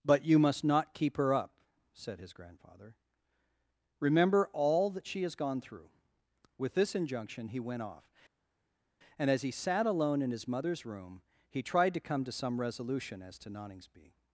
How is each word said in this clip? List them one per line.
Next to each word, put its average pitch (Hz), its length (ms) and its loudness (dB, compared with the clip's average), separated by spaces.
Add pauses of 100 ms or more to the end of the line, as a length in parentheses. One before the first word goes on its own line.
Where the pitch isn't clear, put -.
"But 143 220 4
you 156 140 8
must 147 240 4
not 147 300 2
keep 147 240 -2
her 135 160 2
up," 113 280 -2 (320)
said 98 260 -12
his 92 140 -16
grandfather. 90 640 -20 (1040)
"Remember 170 520 6
all 160 380 2
that 185 160 -8
she - 180 -6
has 175 120 -4
gone 135 260 -4
through." 98 300 -18 (680)
With 131 160 -4
this 196 220 0
injunction 123 540 -4
he 123 100 -6
went 120 240 -6
off, 87 280 -14 (1040)
and 139 140 2
as 135 120 0
he 135 80 -4
sat 196 360 -2
alone 151 340 0
in 131 100 -2
his 113 160 -8
mother's 147 380 -4
room 92 380 -14 (260)
he 131 140 -6
tried 180 300 2
to 165 80 -4
come 135 240 -4
to 123 80 -8
some 123 280 -4
resolution 120 640 -6
as 92 160 -18
to - 100 -16
Noningsby. 98 680 -14 (180)